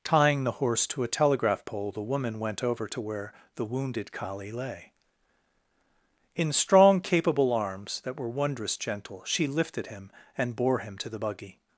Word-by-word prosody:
Tying 150 -3 +5
the 120 -2 0
horse 120 -4 +2
to 130 - -3
a - - -1
telegraph 140 +1 +2
pole, 100 -2 -6
the 105 - -7
woman 120 -1 -3
went 110 +2 -4
over 120 -3 -1
to 115 - -7
where 105 -2 -7 0.2
the 120 - -4
wounded 125 -2 -5
collie 100 +2 -8
lay. 120 -7 -8 1.4
In 165 -3 0
strong, 190 +4 +8
capable 165 -8 +2
arms, 100 -3 -3
that 130 +3 -7
were 120 -3 -4
wondrous 135 -4 -2
gentle, 100 -2 -7
she 155 - +1
lifted 160 +3 -3
him 100 -2 -14 0.3
and 120 -3 -2
bore 125 +1 +2
him 105 -4 -11
to - - -5
the 110 -1 -9
buggy. 100 -3 -7
120 Hz, 175 wpm, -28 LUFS, 105-140 Hz, 1.4 s, strong